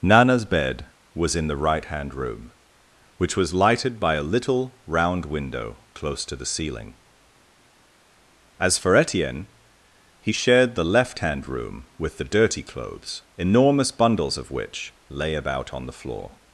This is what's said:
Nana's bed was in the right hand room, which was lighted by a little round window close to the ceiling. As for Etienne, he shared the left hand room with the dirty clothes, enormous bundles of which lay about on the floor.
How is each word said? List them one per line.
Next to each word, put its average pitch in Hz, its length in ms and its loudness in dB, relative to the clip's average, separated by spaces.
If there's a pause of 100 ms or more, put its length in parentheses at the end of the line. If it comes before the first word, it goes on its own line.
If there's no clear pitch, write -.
Nana's 117 420 6
bed 71 400 -2 (280)
was 82 220 0
in 80 100 0
the 76 100 -2
right 78 300 0
hand 71 300 -8
room, 60 380 -8 (680)
which 92 180 -2
was 87 160 0
lighted 113 460 2
by 82 160 2
a 73 80 -2
little 127 500 -2 (140)
round 85 400 0
window 62 500 -6 (160)
close 73 320 -8
to - 100 -8
the 65 100 -12
ceiling. 60 500 -8 (1600)
As 92 180 2
for 92 160 2
Etienne, 90 540 2 (720)
he 110 140 -2
shared 123 420 4
the 85 100 0
left 117 340 2
hand 71 280 -4
room 58 380 -10 (120)
with 78 200 -6
the 78 80 -6
dirty 101 360 2
clothes, - 640 -12 (140)
enormous 127 560 4
bundles 92 440 2
of 67 140 -12
which - 420 -8 (140)
lay 76 280 -4
about 67 380 -6
on 65 120 -8
the 62 140 -14
floor. 50 360 -10 (180)